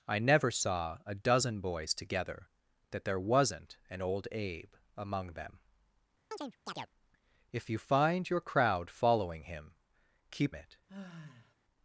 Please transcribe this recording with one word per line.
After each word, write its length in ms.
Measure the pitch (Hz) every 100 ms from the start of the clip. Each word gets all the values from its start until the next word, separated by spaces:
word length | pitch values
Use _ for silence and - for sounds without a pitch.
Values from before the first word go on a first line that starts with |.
| -
I 100 | 104
never 320 | 120 151 127
saw 480 | - 104 90 82 80
a 80 | -
dozen 480 | 101 127 127 127 107
boys 320 | 92 82 78
together 560 | - 85 92 87 - - _ _ _ _
that 160 | -
there 140 | - 95
wasn't 580 | 98 127 139 80 82 - _
an 140 | 92
Old 260 | 92 98 98
Abe 420 | 110 101 82 - - _ -
among 360 | 101 98 92
them. 260 | 80 - - _ _ _ _ _ _ _ 427 277 - - 147 117 _ _ _ _ _ _
If 200 | 120 -
you 80 | 110
find 500 | - 139 156 180 175
your 120 | 175
crowd 500 | - 147 117 90 87
following 540 | - 117 117 90 80
him, 300 | 78 80 73 _ _ _ _ _ _
keep 260 | - 143
it. 220 | 76 - - _ 196 185 165 151 120 113 _ _ _